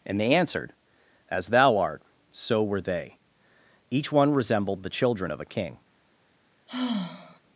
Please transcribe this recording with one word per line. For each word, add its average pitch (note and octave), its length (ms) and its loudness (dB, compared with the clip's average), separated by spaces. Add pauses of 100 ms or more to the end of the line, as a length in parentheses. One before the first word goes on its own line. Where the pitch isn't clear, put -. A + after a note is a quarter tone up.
And G2 140 -4
they A2+ 140 2
answered, D#3 400 -2 (560)
As F#2 180 -4
thou A#2+ 300 6
art, D#2 240 0 (300)
so A2 320 -2
were G2+ 180 -2
they; E2+ 380 -6 (720)
each C#3 200 -2
one D3 220 6
resembled G2+ 500 0
the F#2 60 -10
children G2 420 0
of C#2+ 120 -8
a - 40 -8
king. E2 340 -8 (1800)